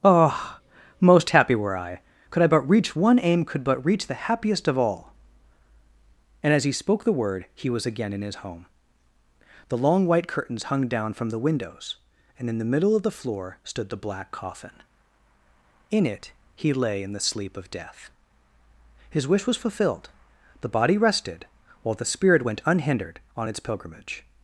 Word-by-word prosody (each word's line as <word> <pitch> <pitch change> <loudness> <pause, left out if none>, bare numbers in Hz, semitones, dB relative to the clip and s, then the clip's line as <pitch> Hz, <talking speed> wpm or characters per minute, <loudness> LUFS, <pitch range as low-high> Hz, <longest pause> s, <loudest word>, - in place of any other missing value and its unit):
Oh! 170 -6 +5 0.4
most 180 -2 +8
happy 165 -5 +6
were 100 -4 -1
I, 90 0 -10 0.3
could 175 - +1
I 170 - +8
but 155 -1 +4
reach 200 -4 +4
one 235 +9 +6
aim 170 -3 +2
could 135 - -6
but 135 0 0
reach 190 +6 +1
the - - -7
happiest 215 -6 -1
of 130 - -1
all!" 100 -9 -2 1.3
And 150 0 +4
as 145 - +3
he 140 - +1
spoke 205 +8 -1
the 230 - +3
word 95 - -3
he 130 - -5
was 120 -1 -3
again 110 -3 -5
in 100 - -7
his 105 -1 -8
home; 90 -2 -14 1.0
the - - -3
long 160 +9 +3
white 170 0 +3
curtains 120 -5 -6
hung 135 -2 0
down 110 -3 -3
from 115 +2 -6
the 115 +5 -5
windows, 150 - -3 0.4
and 120 - -7
in 115 0 -4
the 115 +2 -3
middle 195 +10 +3
of 215 - 0
the 220 - 0
floor 95 - -8
stood - - -7
the - - -10
black - - -9
coffin; - - -12 1.2
in - - +3
it - - -7 0.2
he 155 - 0
lay 110 -7 -2
in 100 - -10
the 100 - -9
sleep 100 -1 -3
of 95 -1 -13
death. - - -14 1.0
His 150 -3 -2
wish 195 +2 +2
was 245 -3 +1
fulfilled 225 -3 -2 0.5
the - - -6
body 185 - +3
rested, 220 -1 +1 0.4
while 110 -1 -2
the - - -8
spirit 175 -8 +4
went 110 -3 -4
unhindered 150 - 0 0.2
on - - -5
its - - -7
pilgrimage. - - -9
140 Hz, 180 wpm, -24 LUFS, 110-180 Hz, 1.3 s, most